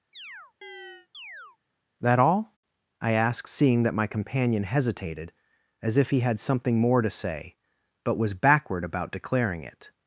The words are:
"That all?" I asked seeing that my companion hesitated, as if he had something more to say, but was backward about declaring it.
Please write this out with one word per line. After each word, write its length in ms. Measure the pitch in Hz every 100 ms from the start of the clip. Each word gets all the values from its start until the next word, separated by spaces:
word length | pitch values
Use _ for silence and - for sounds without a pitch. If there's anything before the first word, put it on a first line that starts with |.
| _ - 1077 932 1017 _ 403 381 - - _ - 392 381 - _ _ _ _ _
"That 200 | 120 123
all?" 340 | 139 196 220 _ _ _ _ _
I 120 | 113
asked 360 | 110 113 120 -
seeing 320 | - 143 120
that 120 | 113
my 120 | 87 107
companion 580 | 107 101 135 123 110
hesitated, 680 | 95 139 120 - 90 78 85 _ _ _ _ _
as 160 | 113 120
if 140 | 135
he 80 | 135
had 200 | 123 110
something 400 | - 131 127 117
more 220 | 117 123
to 80 | 107
say, 460 | - 95 76 80 _ _ _ _ _
but 160 | - 92
was 160 | 110 92
backward 480 | 135 147 - 92
about 280 | 85 90 80
declaring 520 | 95 - 127 113 85
it. 260 | 65 _ - _